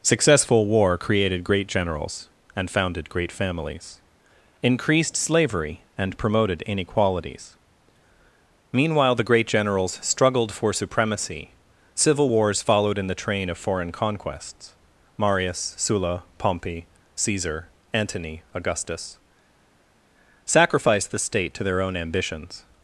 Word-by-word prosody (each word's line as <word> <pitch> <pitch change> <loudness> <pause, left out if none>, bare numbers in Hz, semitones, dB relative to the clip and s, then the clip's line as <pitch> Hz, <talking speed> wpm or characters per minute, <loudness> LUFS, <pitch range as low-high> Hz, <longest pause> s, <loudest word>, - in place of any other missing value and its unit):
Successful 125 -7 +6
war 105 -4 +3
created 95 -4 0
great 100 +2 +1
generals, 85 -6 -4 0.3
and 90 -2 -4
founded 90 -5 -1
great 85 -1 -4
families; 90 -6 -7 0.6
increased 150 +6 +2
slavery, 110 - +1
and 95 -2 -4
promoted 110 -6 0
inequalities. 95 -3 -2 1.2
Meanwhile 140 -1 +4
the 120 -4 -2
great 115 -1 +5
generals 100 -4 0
struggled 125 -4 +3
for 105 +1 -1
supremacy; 110 -1 -2 0.4
civil 145 -3 +4
wars 110 -3 +2
followed 105 0 +3
in 95 -2 -3
the 95 - -5
train 100 -3 -2
of 85 - -6
foreign 90 -2 -3
conquests; 105 +2 -7 0.4
Marius, 95 -4 -1
Sulla, 90 -3 -1
Pompey, 85 -2 -4 0.3
Caesar, 90 -5 -2 0.3
Antony, 85 -7 -3
Augustus, - - -5 1.3
sacrificed - - +4
the - - -5
State - - -1
to - - -7
their 95 -1 0
own 95 0 -3
ambitions. 80 -2 -5
100 Hz, 115 wpm, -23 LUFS, 90-110 Hz, 1.3 s, Successful